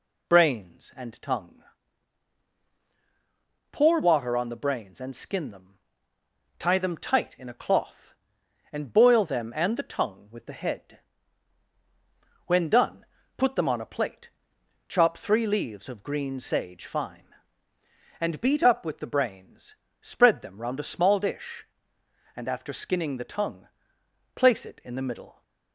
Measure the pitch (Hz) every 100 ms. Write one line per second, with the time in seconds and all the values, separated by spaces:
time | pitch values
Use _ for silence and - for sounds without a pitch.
0 | _ _ _ 175 160 117 92 92 - -
1 | 123 - - 120 87 - - _ _ _
2 | _ _ _ _ _ _ _ _ _ _
3 | _ _ _ _ _ _ _ - 302 330
4 | 175 151 123 120 120 117 143 131 98 92
5 | 131 135 - 190 139 98 92 _ _ _
6 | _ _ _ _ _ _ 175 185 180 165
7 | - 254 139 - 127 120 - 185 - -
8 | - _ _ _ _ _ _ 151 139 202
9 | 247 233 180 127 113 117 180 240 - -
10 | 127 95 104 117 - 131 175 123 _ -
11 | _ _ _ _ _ _ _ _ _ _
12 | _ _ _ _ - 180 160 220 - -
13 | _ _ _ - 262 - 156 120 110 -
14 | 214 - - _ _ _ _ _ _ 185
15 | 170 - - 226 220 208 135 101 - 113
16 | - 147 139 135 - 147 90 90 - 156
17 | 113 - _ _ _ _ _ _ _ _
18 | _ - 170 156 254 294 254 220 160 147
19 | 135 143 120 95 104 104 - - _ _
20 | - - 247 139 101 98 117 131 139 -
21 | 180 202 190 - - - - _ _ _
22 | _ _ _ - 120 127 - 131 - 180
23 | 156 131 123 - 190 95 101 _ _ _
24 | _ _ _ - 254 233 - - - 123
25 | 131 101 98 _ _ _ _